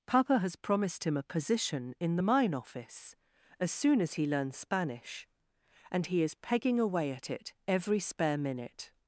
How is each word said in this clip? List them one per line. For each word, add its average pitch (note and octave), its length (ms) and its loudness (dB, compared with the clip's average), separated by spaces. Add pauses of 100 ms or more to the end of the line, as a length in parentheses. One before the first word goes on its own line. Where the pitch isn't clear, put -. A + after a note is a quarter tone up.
Papa C4 340 4
has F3+ 160 0
promised G3+ 500 -2
him D3+ 100 2
a C#3 80 -2
position D3+ 760 -2
in E3+ 160 0
the F3+ 80 0
mine A3 340 2
office - 600 -10 (460)
as F3+ 100 0
soon C#4+ 300 4
as E3 140 0
he D3+ 100 0
learns C#3 320 0
Spanish, D#3 720 -6 (640)
and F3+ 160 -2
he F3 160 2
is D#3 120 0
pegging A#3+ 440 0
away F3+ 320 0
at B2+ 180 -8
it - 240 -6 (140)
every G3 320 2
spare D3+ 380 0
minute. C3 560 -6 (140)